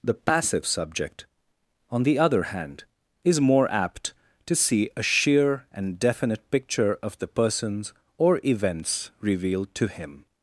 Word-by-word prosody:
The - - +1
passive - - +1
subject 80 -1 -3 0.6
on 120 +1 0
the 150 +3 +3
other 165 +1 +4
hand 75 -7 -9 0.4
is 175 -4 +4
more 135 0 +5
apt - - -3 0.3
to 170 - 0
see 115 -9 +3
a - - -6
sheer 140 -2 +4
and 95 -3 -7
definite 115 -2 -1
picture 130 -6 0
of 100 -5 -8
the - - -6
persons 105 -2 -2 0.2
or 175 +3 +4
events 100 -11 -1
revealed 95 -1 -2
to - - 0
him. 70 0 -13
110 Hz, 145 wpm, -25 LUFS, 95-135 Hz, 0.6 s, more